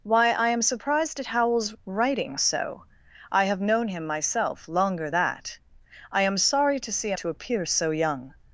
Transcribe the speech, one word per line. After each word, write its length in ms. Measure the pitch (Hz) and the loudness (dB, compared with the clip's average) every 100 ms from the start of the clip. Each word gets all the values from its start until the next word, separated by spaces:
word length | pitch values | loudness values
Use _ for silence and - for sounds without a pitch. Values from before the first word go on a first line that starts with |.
Why, 280 | 208 226 233 | 4 4 6
I 180 | - 233 | 4 2
am 140 | 233 | 2
surprised 560 | 226 240 - 302 320 - | 0 0 0 0 0 -4
at 80 | 254 | -2
Howells 480 | 240 233 233 214 220 | 0 2 2 -2 -8
writing 540 | - 190 254 247 135 139 | -8 0 0 0 -4 -2
so. 460 | - 151 139 - - - - - - | -2 0 -4 -8 -18 -20 -20 -20 -2
I 140 | 190 | 0
have 160 | 196 196 | 2 0
known 260 | 202 226 233 | 2 2 0
him 200 | 175 160 | -4 -4
myself 600 | 156 - 240 196 - - | -4 -2 0 -2 -4 -4
longer 440 | 170 196 180 156 | 0 0 0 -2
that. 480 | 165 156 - - - _ - - - - | 0 0 -2 -12 -16 _ -20 -20 -20 -4
I 100 | 196 | 0
am 140 | 196 196 | 2 2
sorry 420 | - 277 285 277 | 2 2 2 0
to 120 | - | -4
see 200 | 202 214 | -6 -4
a 40 | 190 | -2
to 120 | 170 | -4
appear 380 | 160 - 233 165 | -6 -4 -2 0
so 240 | - 160 | 0 0
young. 440 | 156 160 135 131 - - | 0 0 -2 -8 -18 -20